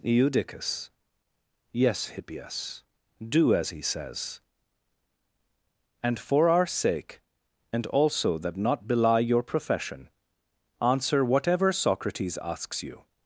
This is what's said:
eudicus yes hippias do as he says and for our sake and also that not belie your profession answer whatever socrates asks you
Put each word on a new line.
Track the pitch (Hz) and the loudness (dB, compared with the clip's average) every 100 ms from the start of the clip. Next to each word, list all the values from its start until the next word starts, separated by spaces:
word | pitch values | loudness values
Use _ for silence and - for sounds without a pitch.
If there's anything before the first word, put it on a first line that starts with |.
eudicus | - 117 139 131 - - - - - _ _ _ _ _ _ _ _ | 2 4 4 2 -2 -8 -8 -8 -12 _ _ _ _ _ _ _ _
yes | 120 127 104 - | 2 2 2 -6
hippias | - - 78 - - - - _ _ _ _ | -10 -12 -14 -10 -12 -12 -14 _ _ _ _
do | 113 147 147 | -2 2 4
as | 95 80 | 4 2
he | 80 | -6
says | - 82 69 57 - - _ _ _ _ _ _ _ _ _ _ _ _ _ _ _ _ | -6 -6 -8 -10 -12 -14 _ _ _ _ _ _ _ _ _ _ _ _ _ _ _ _
and | 120 117 | -4 -4
for | - 139 165 | 0 2 4
our | 175 | 4
sake | 180 - 110 80 - - _ _ _ _ _ | 2 0 0 -2 -6 -20 _ _ _ _ _
and | 117 | -6
also | 117 135 151 - 104 82 | 0 2 2 2 0 0
that | 87 87 | -4 -2
not | 107 139 107 | 0 0 0
belie | 120 113 113 | 2 4 4
your | 117 120 | 4 2
profession | 120 160 - 110 - 67 65 _ _ _ _ _ _ _ | 2 -4 0 -2 -2 -12 -16 _ _ _ _ _ _ _
answer | 120 131 - 143 | 0 2 2 0
whatever | 123 135 175 175 190 | 2 2 2 2 0
socrates | 190 - 95 104 - 92 82 | 2 0 0 -2 -4 -6 -4
asks | 85 85 - - | -8 -8 -8 -8
you | 71 - _ _ | -10 -12 _ _